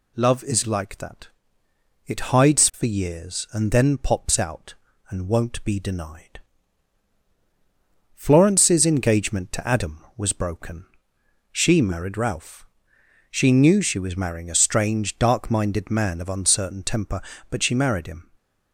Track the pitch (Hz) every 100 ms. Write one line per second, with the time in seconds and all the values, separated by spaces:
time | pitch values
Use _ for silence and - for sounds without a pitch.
0 | _ 117 123 131 - 117 110 101 98 -
1 | 85 - - _ _ _ _ _ _ _
2 | - - - 127 143 143 - - 123 101
3 | 90 85 90 - - 107 107 120 139 139
4 | - 117 - - 85 76 - - _ _
5 | _ 95 90 117 117 - - 101 98 90
6 | 80 80 _ - _ _ _ _ _ _
7 | _ _ _ _ _ _ _ _ _ _
8 | _ _ - 151 208 190 - 170 165 147
9 | 117 107 - 98 92 - - 123 82 78
10 | - - 104 - 90 82 - 82 - _
11 | _ _ _ _ _ - - 175 101 85
12 | 90 101 117 87 - - - _ _ _
13 | _ _ _ - 135 127 147 202 - 101
14 | 92 90 90 85 85 82 - 113 104 110
15 | 104 - 120 123 - 110 104 101 95 110
16 | 104 85 90 95 90 - 92 98 - 113
17 | 98 95 - - - 113 - 123 139 95
18 | 82 82 - _ _ _ _